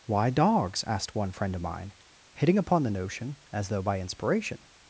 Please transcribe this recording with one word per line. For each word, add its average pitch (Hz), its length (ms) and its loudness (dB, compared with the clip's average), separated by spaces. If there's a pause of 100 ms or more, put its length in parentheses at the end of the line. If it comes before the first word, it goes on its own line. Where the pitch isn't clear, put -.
"Why 107 240 2
Dogs?" 151 560 2
asked - 300 -4
one 101 160 0
friend 95 240 -2
of 87 80 -4
mine, 90 300 -8 (400)
hitting 180 260 4
upon 175 240 2
the 117 80 0
notion 101 460 -4 (160)
as 104 160 -2
though 98 140 0
by 98 180 0
inspiration. 135 580 -4 (300)